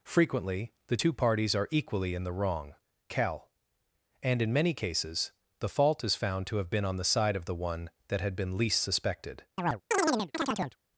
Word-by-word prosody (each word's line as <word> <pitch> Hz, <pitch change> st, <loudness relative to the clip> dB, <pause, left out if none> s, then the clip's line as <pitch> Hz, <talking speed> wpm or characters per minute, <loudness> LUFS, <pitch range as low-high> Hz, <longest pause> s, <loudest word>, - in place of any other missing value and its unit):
Frequently 120 Hz, -, +1 dB
the 120 Hz, -, +1 dB
two 165 Hz, +7 st, +3 dB
parties 110 Hz, -5 st, +3 dB
are 100 Hz, 0 st, 0 dB
equally 100 Hz, -, 0 dB
in 90 Hz, -, -4 dB
the 90 Hz, -1 st, -4 dB
wrong; 85 Hz, -7 st, -2 dB, 0.3 s
cal -, -, -2 dB, 0.7 s
and 125 Hz, -2 st, +2 dB
in 115 Hz, 0 st, +1 dB
many 160 Hz, +5 st, +4 dB
cases 80 Hz, -, -1 dB, 0.3 s
the -, -, -1 dB
fault 145 Hz, -1 st, +3 dB
is 110 Hz, -, +4 dB
found 95 Hz, -1 st, -2 dB
to 105 Hz, -, -2 dB
have 95 Hz, -4 st, -3 dB
been 105 Hz, -2 st, +1 dB
on 95 Hz, -1 st, -1 dB
the 90 Hz, -, -4 dB
side 105 Hz, -1 st, +4 dB
of 90 Hz, -3 st, -6 dB
the 90 Hz, -, -3 dB
one 85 Hz, -1 st, -5 dB, 0.2 s
that 100 Hz, -, -1 dB
had 100 Hz, -2 st, -2 dB
been 95 Hz, -1 st, -3 dB
least 115 Hz, -2 st, +4 dB
suspected." -, -, -1 dB
100 Hz, 175 wpm, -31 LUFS, 90-115 Hz, 0.7 s, many